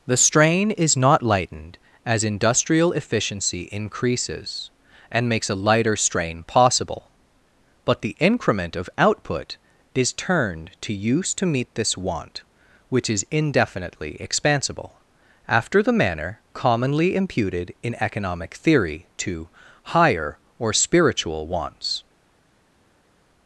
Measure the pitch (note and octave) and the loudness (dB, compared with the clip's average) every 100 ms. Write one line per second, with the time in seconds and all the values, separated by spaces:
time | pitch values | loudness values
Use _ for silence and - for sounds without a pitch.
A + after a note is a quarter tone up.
0 | - B2 C#3 D#3 D#3 F3 G#3 - D#3+ B2+ | 0 4 6 6 4 4 0 0 2 4
1 | C3 D#3 A#2 G2 E2 D#2 D#2+ - _ _ | 4 4 4 2 0 -10 -16 -20 _ _
2 | A#2+ A2+ G#2+ G#2 A2+ B2 - D#3+ E3+ D#3+ | -2 0 0 2 2 2 2 2 2 0
3 | - A2+ - G2+ - F2+ E2 G2+ G#2 - | -2 -2 -2 -4 -4 -6 -8 -8 -8 -2
4 | B2 B2 - D#2 - - - _ _ - | -2 0 -4 -8 -10 -12 -14 _ _ -20
5 | - A#2+ A#2+ A2 - G2 G2+ A2+ A2+ G#2+ | -4 -2 0 0 -2 0 2 4 2 0
6 | - F#2+ E2 E2 E2 B2 B2 - G#2 - | 0 -2 -4 -8 0 4 4 4 -2 -8
7 | _ _ _ _ _ _ _ _ - B2 | _ _ _ _ _ _ _ _ -2 0
8 | A2 - E3+ A#3+ - G#2 E2+ E2+ F2+ - | -2 0 0 2 0 0 -4 -6 -8 2
9 | F3+ - - E2 - - _ _ _ C3 | 2 2 -4 -6 -6 -16 _ _ _ -2
10 | B2 - - F3 A2 D#2+ E2+ - - G2+ | -2 -4 -2 0 0 -6 -14 -12 -8 -4
11 | G#2+ D3 - - F#3 C#3 A#2+ - G#2+ - | 0 0 0 -2 -2 -2 -4 -4 -4 -2
12 | F#2 E2 - - _ _ _ _ _ B2+ | -4 -6 -10 -18 _ _ _ _ _ -2
13 | - G#2 - D#3 D3+ C3 A2 G2 E2+ - | 0 -4 -2 -2 0 0 0 -4 -10 -10
14 | D#2 - G2+ - D3 C#3+ - - - _ | -12 -10 -6 -2 0 0 -2 -8 -14 _
15 | _ _ _ _ - A2+ - G3 A3 A3+ | _ _ _ _ 0 0 2 2 2 2
16 | A2 D#2+ E2 G#2+ _ - C3 A#2 C3 D3 | 0 0 -8 -10 _ -2 0 2 0 2
17 | F3 F#3+ F#3+ - F#2+ F2 F2+ - A#2+ A2 | 0 0 -2 0 0 -2 -6 -8 -8 -4
18 | G#2+ A2+ G2 F2 E2 - - D3+ E2+ D#2+ | -4 -2 -4 -6 -10 -2 2 4 2 -6
19 | - - - E2 E2 _ - _ - E3+ | -14 -10 -8 -8 -10 _ -20 _ -2 4
20 | E3 F2 D2+ - _ _ A2+ - - E3+ | 4 2 -4 -10 _ _ -2 0 2 4
21 | D3 - F2 D#2 D#2 F2+ C#2 _ - - | 4 0 -4 -6 -4 -4 -6 _ -8 -8
22 | _ _ _ _ _ _ _ _ _ _ | _ _ _ _ _ _ _ _ _ _
23 | _ _ _ _ | _ _ _ _